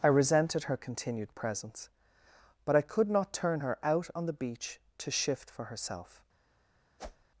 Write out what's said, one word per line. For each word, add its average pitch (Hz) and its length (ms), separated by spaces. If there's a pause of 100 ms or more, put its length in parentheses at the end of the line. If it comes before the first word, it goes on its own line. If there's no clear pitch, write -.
I 156 40
resented 151 560
her 135 140
continued 117 580
presence, - 540 (760)
but 147 100
I 147 60
could 220 280
not 202 240
turn 165 280
her 131 240
out 160 320
on 170 120
the 165 60
beach 123 460 (200)
to - 120
shift - 400
for - 140
herself. - 580 (1160)